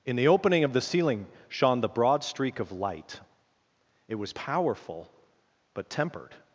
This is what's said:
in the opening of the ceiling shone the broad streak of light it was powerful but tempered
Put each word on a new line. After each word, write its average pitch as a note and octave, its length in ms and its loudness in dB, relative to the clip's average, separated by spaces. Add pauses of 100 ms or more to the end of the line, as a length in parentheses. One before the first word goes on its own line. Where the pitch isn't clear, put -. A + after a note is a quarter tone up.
in B2+ 100 -2
the B2 120 4
opening F3+ 360 6
of C3+ 100 0
the B2+ 80 4
ceiling C3+ 460 0 (200)
shone B2+ 320 2
the A2 80 0
broad B2+ 360 2
streak C3 360 -6
of G2 120 -8
light F#2 480 -8 (880)
it A2+ 80 -6
was G#2 160 -8
powerful C3+ 800 -4 (640)
but G2 160 -10
tempered E2+ 460 -6 (200)